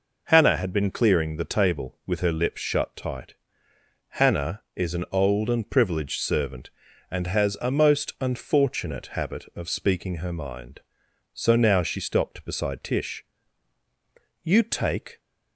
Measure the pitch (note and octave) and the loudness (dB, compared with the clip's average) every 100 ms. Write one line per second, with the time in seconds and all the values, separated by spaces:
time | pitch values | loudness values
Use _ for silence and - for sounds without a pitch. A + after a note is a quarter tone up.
0 | _ _ - D#3+ C#3 D#2 F#2 G2 G2 - | _ _ 4 6 6 2 0 0 0 2
1 | A2+ F2+ D#2+ D#2 D#2+ - G2 D#2 C2 _ | 4 4 2 -4 -4 0 2 0 -6 _
2 | - E2+ F2 D#2+ D#2+ - - F2 - - | -6 0 0 0 -2 -4 -4 -2 -2 -6
3 | D#2+ C2+ - _ _ _ _ _ _ _ | -8 -8 -12 _ _ _ _ _ _ _
4 | _ - C3+ F2 C#2+ G2+ _ - F2 F2 | _ 0 2 2 -2 -6 _ -6 -4 -4
5 | - G2 G2 G2+ A2 A#2+ G#2+ C3+ G2+ D#2+ | -2 0 2 2 0 -2 0 2 2 0
6 | C#2+ - - D#2+ C#2 C2 - _ _ _ | -4 -6 -2 -2 -2 -6 -14 _ _ _
7 | _ F#2 F2 G#2 G#2 G2 B2+ C#3+ D3+ D3 | _ -6 -2 0 0 0 -2 2 4 2
8 | - - C3 B2 - D3 C#3 - D#2+ C2+ | -4 -6 -4 -4 0 2 2 -2 -6 -8
9 | - - D2 D2 - - E2+ - G2 F#2 | -8 -6 -4 -6 -10 -10 -8 -2 0 0
10 | F#2+ E2+ E2+ E2+ C#2+ B1 A#1+ - _ _ | -2 -4 -4 -4 -6 -8 -14 -18 _ _
11 | _ _ _ - - A#2 A2+ F#2+ F2 G2 | _ _ _ -4 2 4 4 4 2 -6
12 | - G2 D#2 - - - D2 C#2 - - | 0 0 0 -6 -10 -4 -4 -6 -4 -4
13 | - - _ _ _ _ _ _ _ _ | -4 -12 _ _ _ _ _ _ _ _
14 | _ _ _ _ D#3+ G#3 A3 - E2+ F2 | _ _ _ _ 2 2 2 -2 0 -2
15 | - - _ _ _ | -6 -20 _ _ _